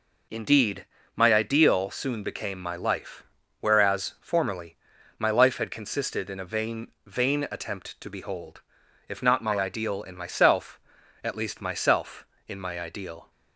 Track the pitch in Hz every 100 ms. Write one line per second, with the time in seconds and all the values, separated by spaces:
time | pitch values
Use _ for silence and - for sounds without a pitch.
0 | _ _ _ 113 110 143 113 98 - _
1 | _ - 117 107 107 143 151 95 98 -
2 | 135 113 101 - 104 95 87 87 107 85
3 | - - _ _ _ _ 107 107 101 98
4 | - - - 170 127 92 85 _ _ _
5 | - _ 110 110 131 - 110 - 104 -
6 | - 107 95 95 90 110 110 113 113 _
7 | 107 113 127 147 143 104 - 98 - -
8 | - 95 101 92 82 - _ _ _ _
9 | _ 101 127 123 110 101 95 110 110 98
10 | 92 90 87 - 165 95 - - _ _
11 | _ _ 117 104 110 - 92 90 - 101
12 | - - - _ - 98 92 87 85 101
13 | 92 82 - _ _